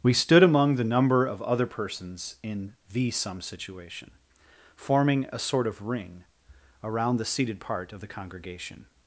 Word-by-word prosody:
We 125 0 +5
stood 165 +8 +7
among 145 -6 +6
the 125 - -1
number 125 +2 +3
of - - -7
other 120 0 0
persons 90 -5 -9
in 105 -3 -9 0.2
the 125 0 -1
some 105 -6 -4
situation, 90 -1 -12 0.6
forming 140 -1 +1
a - - -8
sort 130 -4 -1
of 105 -2 -7
ring 100 -6 -8 0.6
around 115 +3 -1
the 110 - -5
seated 115 -5 -2
part - - -8
of - - -16
the - - -14
congregation. 90 -2 -13
115 Hz, 160 wpm, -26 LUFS, 95-130 Hz, 0.6 s, stood